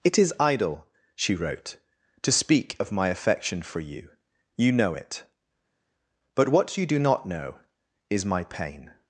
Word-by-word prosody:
"It 175 Hz, -, +4 dB
is 195 Hz, -5 st, +6 dB
idle," 130 Hz, -, +1 dB, 0.3 s
she -, -, +1 dB
wrote, -, -, -6 dB, 0.5 s
"to -, -, +2 dB
speak -, -, +4 dB
of -, -, -4 dB
my 95 Hz, -2 st, +1 dB
affection 90 Hz, 0 st, -1 dB
for 85 Hz, 0 st, -8 dB
you 75 Hz, -2 st, -12 dB, 0.5 s
you 125 Hz, +2 st, +5 dB
know 115 Hz, -9 st, +2 dB
it. -, -, -10 dB, 1.1 s
But 135 Hz, +1 st, +4 dB
what 170 Hz, +10 st, +3 dB
you 190 Hz, -, 0 dB
do 150 Hz, -3 st, +1 dB
not 140 Hz, -6 st, +2 dB
know 80 Hz, -8 st, -8 dB, 0.5 s
is 100 Hz, -1 st, -1 dB
my 90 Hz, -3 st, -1 dB
pain. 75 Hz, -7 st, -10 dB
95 Hz, 160 wpm, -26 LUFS, 85-140 Hz, 1.1 s, is